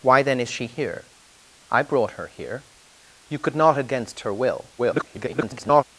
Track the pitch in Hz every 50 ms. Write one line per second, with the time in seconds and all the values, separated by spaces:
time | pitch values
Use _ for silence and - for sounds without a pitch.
0 | - 131 127 135 139 143 131 123 120 117 - - 123 117 - 156 143 95 85 -
1 | - - - _ _ _ _ _ _ _ _ _ _ _ 117 120 147 - 147 131
2 | 107 101 - - 85 80 - - 78 64 104 139 - - _ _ _ _ _ _
3 | _ _ _ _ _ _ 151 147 - 175 139 156 156 160 143 143 135 117 135 127
4 | 113 - - - - 110 98 107 127 123 80 60 - - _ - 123 113 - -
5 | - - - 107 - 123 110 123 - 104 127 - - 143 143 147 131 _ _